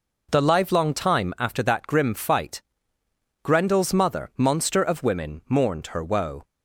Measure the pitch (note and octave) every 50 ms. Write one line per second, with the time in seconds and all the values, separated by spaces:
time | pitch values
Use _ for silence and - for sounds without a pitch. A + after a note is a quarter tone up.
0 | _ _ _ _ _ _ - D3 C#3+ D3 E3 F3+ F#3+ - F3+ E3+ D#3+ D3+ D3 -
1 | - F#3+ F3 B2+ G2 F2+ - - B2 A2+ - - A2+ A#2+ A#2 - - - D3 D#3
2 | D3 B2 G#2 - - - D#3 A2+ D#2+ - - - _ _ _ _ _ _ _ _
3 | _ _ _ _ _ _ _ _ _ - D#3 E3 F3+ G3 G3 F#3+ F3+ - - F#3+
4 | F#3+ F3 - - C2 - _ - B2+ C3 C#3+ D#3+ - - - - - - F3 -
5 | - A#2 G2 E2+ D#2 D2+ D2+ D#2 _ _ B2 C#3+ C3+ G#2+ F2 D#2 D2 - - E2+
6 | D#2+ E2 G#2 G#2 F2+ D#2 C#2 C#2+ - _ _ _